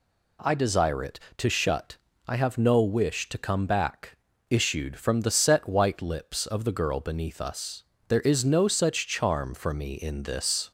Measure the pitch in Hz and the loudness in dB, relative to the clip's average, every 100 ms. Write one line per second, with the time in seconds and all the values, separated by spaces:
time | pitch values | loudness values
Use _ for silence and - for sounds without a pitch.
0 | _ _ _ _ 143 147 123 95 80 69 | _ _ _ _ -2 2 2 4 4 2
1 | 67 - - - 120 - - 73 - - | -6 -12 -20 -4 -2 0 0 0 -4 -20
2 | _ _ - 117 131 123 117 120 107 113 | _ _ -6 -2 0 2 6 6 4 2
3 | 95 - - - - 98 95 101 78 - | 0 -2 -8 -6 -2 -2 2 2 0 -4
4 | - _ _ _ _ 117 - 78 69 67 | -20 _ _ _ _ 0 0 -2 -6 -4
5 | - 113 110 - - 151 - 98 98 - | -2 0 2 2 4 2 2 2 2 0
6 | 87 80 - - - 107 113 87 78 69 | -6 -6 -6 -8 -4 -4 -4 -2 -2 -2
7 | 82 80 80 - 67 - - - _ _ | -4 -4 -6 -6 -8 -8 -12 -12 _ _
8 | _ 117 143 143 127 160 202 - 165 - | _ 2 2 2 4 4 2 2 0 0
9 | - - 107 76 67 64 85 73 69 67 | -4 -2 0 0 -4 -4 -4 -4 -6 -6
10 | 80 71 69 65 - - - | -6 -6 -6 -4 -2 -4 -4